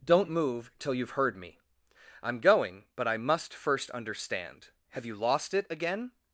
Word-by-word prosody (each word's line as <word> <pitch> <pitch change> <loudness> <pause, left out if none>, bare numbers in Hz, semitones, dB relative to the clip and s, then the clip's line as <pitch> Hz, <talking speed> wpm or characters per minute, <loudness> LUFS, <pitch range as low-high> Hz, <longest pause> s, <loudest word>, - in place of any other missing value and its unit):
"Don't 170 +6 +6
move 130 -8 -1
till 140 - -2
you've 125 -2 -3
heard 135 -7 +1
me. 90 -2 -16 0.6
I'M 120 +2 -3
going, 95 -2 +5
but 125 -1 -1
I 115 0 +2
must 155 +8 0
first 140 -3 0
understand. 120 -2 -6 0.2
Have 130 -2 -9
you 115 -1 -7
lost 120 - 0
it 195 0 +2
again?" 180 +10 -3
130 Hz, 170 wpm, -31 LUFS, 115-165 Hz, 0.6 s, Don't